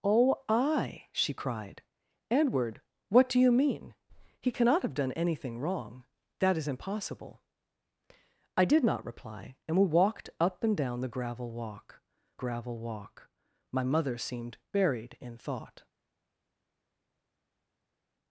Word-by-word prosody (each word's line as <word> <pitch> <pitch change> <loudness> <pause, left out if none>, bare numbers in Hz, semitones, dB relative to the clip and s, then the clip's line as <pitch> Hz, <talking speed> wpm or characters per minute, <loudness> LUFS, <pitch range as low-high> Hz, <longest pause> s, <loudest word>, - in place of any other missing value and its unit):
Oh 235 +7 +5
I" 265 +8 +1
she - - +1
cried, - - -6 0.5
"Edward, 235 - +2 0.3
what 250 +4 +7
do 250 -1 +3
you 250 0 +7
mean? 270 +4 +2 0.5
He 250 - 0
cannot 245 +9 +4
have - - -3
done 135 -1 -1
anything 150 -7 -2
wrong; 130 - -5 0.3
that 190 -2 +3
is 150 -2 -3
impossible." 195 +10 -6 1.2
I - - +7
did 305 -3 +5
not 230 - +1
reply, 110 +1 -12
and 160 +2 0
we 195 - +7
walked 185 +5 +2
up 180 +4 +1
and 215 -2 +2
down 125 -3 -2
the 130 - -2
gravel 120 -1 -5
walk 115 -3 -10 0.3
gravel 120 -1 -5
walk. 110 -3 -10 0.4
My 130 0 0
mother 135 -2 0
seemed 120 -1 -6
buried 135 - +1
in 120 -1 -11
thought. - - -8
145 Hz, 130 wpm, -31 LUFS, -, 1.2 s, what